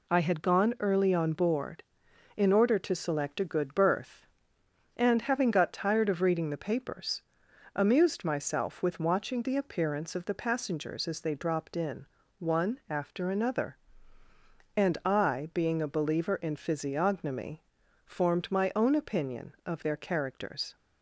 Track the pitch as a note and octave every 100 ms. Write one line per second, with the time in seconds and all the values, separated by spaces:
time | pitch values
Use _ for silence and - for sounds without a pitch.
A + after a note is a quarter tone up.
0 | _ F3 E3+ E3 F#3 F3+ A3 A#3+ G3+ G3
1 | G3 F3+ D#3+ D#3 F3 D3+ C#3 D#3+ _ _
2 | _ _ _ - G3 G3+ A#3 G#3 - F3+
3 | - D#3 C#3+ - F#3 D#3 C#3 - G3 C3+
4 | A#2 - _ _ _ _ _ _ _ -
5 | A#3+ A#3 - C4 B3+ G3+ F3 - G3+ A3
6 | G#3 E3+ F#3 E3+ D#3 D3 - B3 - -
7 | - - _ _ _ - - - G3+ C4
8 | E4+ - E3+ D3 - C#3 G#2 - F3+ -
9 | E3 F#3 - B3 A#3+ C4+ - - D#3 D3
10 | D#3+ F3+ F3 G3 A#3 B3 - D#3+ - -
11 | - D#3+ D#3+ D3 E3+ D#3+ - F3 D#3 -
12 | - _ _ _ E3 E3 F#3 C4 _ D3+
13 | C#3+ - F3+ G3 A#3 B3 A#2+ - _ -
14 | - - - - - - _ - G3 E3
15 | F#3 G#3 F3 B2+ D#3 - E3 E3 D3+ D#3
16 | D3+ D#3+ E3 G3 E3 D3+ - D3+ C#3+ C#3
17 | F#3+ F#3+ D3+ B2+ - D#3 _ _ _ _
18 | _ - F3+ F3 - F#3+ F#3+ G#3 A#3+ D4
19 | - F#3+ C3+ A#2+ C3 - - E3 D#3 D3
20 | - E3+ C3+ _ - C#3+ - _ _ _